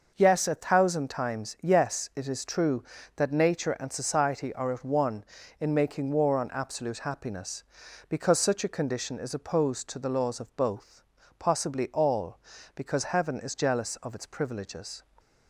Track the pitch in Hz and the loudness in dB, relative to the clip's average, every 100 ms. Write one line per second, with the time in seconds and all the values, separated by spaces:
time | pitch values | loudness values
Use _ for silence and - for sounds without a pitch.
0 | _ - 190 185 - 156 - 185 185 170 | _ 6 6 6 2 -2 4 6 6 2
1 | 135 - 120 113 107 - 165 180 139 - | -4 -4 -2 -4 -8 -6 4 4 4 -2
2 | - - 135 131 - - 160 127 - - | -6 -6 -6 -6 -4 0 2 2 -4 -20
3 | - - 143 147 165 170 165 - 135 - | -20 -2 0 4 4 4 -2 -4 -6 -6
4 | 131 160 143 131 131 - 127 123 131 147 | 0 2 2 0 -6 -4 -4 -4 0 2
5 | 135 107 - - - - 156 151 147 - | 2 -2 -12 -20 -20 -6 0 2 2 -2
6 | 139 147 147 135 123 131 135 - 117 113 | 0 2 4 2 0 -4 -6 -6 -6 -4
7 | 143 139 127 95 92 - _ - - - | -6 -6 -8 -8 -8 -12 _ -20 -20 -20
8 | - 160 - 170 - 196 196 - 139 127 | -6 -2 4 4 4 0 -2 -2 -2 -2
9 | - 233 127 143 - 160 143 123 - 131 | -4 -6 -6 -8 -2 2 2 0 -8 -6
10 | 131 131 123 117 120 - 123 101 - - | -2 0 0 -4 -10 0 0 0 -10 -20
11 | _ _ - _ - 160 170 135 123 151 | _ _ -20 _ 0 0 -2 -2 -2 2
12 | 151 117 87 - - - - - 135 143 | 2 2 -2 -10 -20 -20 -16 -12 -4 -2
13 | - 180 156 127 127 - 139 120 110 - | 0 0 0 -4 -6 -2 2 2 -2 -8
14 | 120 123 - - 135 113 95 82 98 - | -10 -10 -14 -6 -4 -4 -8 -10 -12 -14
15 | _ _ _ _ | _ _ _ _